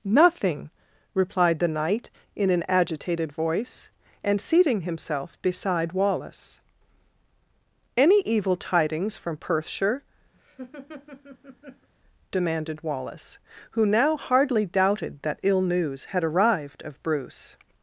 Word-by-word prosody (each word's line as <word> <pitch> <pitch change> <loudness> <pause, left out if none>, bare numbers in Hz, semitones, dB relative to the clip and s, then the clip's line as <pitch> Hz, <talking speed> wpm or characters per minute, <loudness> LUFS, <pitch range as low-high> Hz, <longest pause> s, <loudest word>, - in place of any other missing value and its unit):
"Nothing," 210 - +4 0.4
replied 180 -3 +2
the 175 - +2
knight, 160 +8 -2 0.3
in 200 -2 +1
an 175 -2 +2
agitated 170 -3 0
voice, 160 - -3 0.3
and 205 -1 +1
seating 315 - +4
himself 165 -3 -5
beside 180 -2 0
Wallace. 195 +1 -2 1.4
"Any 340 +12 +7
evil 205 - 0
tidings 175 +4 0
from 165 -3 -6
Perthshire?" 195 - -2 2.3
demanded 160 -3 -2
Wallace, 145 -5 -6 0.3
who 220 -2 +2
now 260 +10 +4
hardly 255 -6 +2
doubted 190 -3 0
that 150 - -3
ill 190 -1 +3
news 175 -7 -1
had 180 -3 -2
arrived 165 -3 +1
of 150 -3 -12
Bruce. 150 -5 -5
180 Hz, 105 wpm, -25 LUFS, 160-210 Hz, 2.3 s, Any